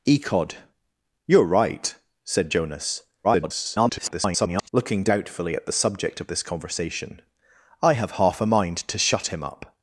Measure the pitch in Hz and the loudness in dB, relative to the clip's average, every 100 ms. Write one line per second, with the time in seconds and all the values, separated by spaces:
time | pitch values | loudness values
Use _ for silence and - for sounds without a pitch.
0 | - 143 - 95 78 - - _ _ _ | 4 4 4 0 -2 -8 -20 _ _ _
1 | _ _ - 180 90 92 107 - - - | _ _ 4 6 6 4 2 -2 -8 -10
2 | _ _ - - 80 87 80 73 - - | _ _ -2 -2 0 0 -2 -6 -8 -8
3 | _ _ 101 95 80 - - - 117 - | _ _ 2 2 0 -6 -4 2 2 0
4 | - 82 98 85 104 90 - 123 - 104 | -8 -2 -2 0 0 -2 0 -2 0 0
5 | 98 104 85 - 85 80 - - 110 101 | 2 0 -2 -6 -4 -4 -4 -2 -2 -2
6 | - - - 85 - 85 85 - 82 - | -6 -6 -8 -8 -6 -8 -8 -6 -6 -6
7 | - - _ _ _ _ _ _ 165 131 | -10 -16 _ _ _ _ _ _ 2 2
8 | 101 - 95 - 110 110 87 87 - - | -2 2 2 4 2 2 2 -4 -6 -2
9 | - 117 - 85 71 71 - _ | 0 0 -2 -6 -8 -10 -20 _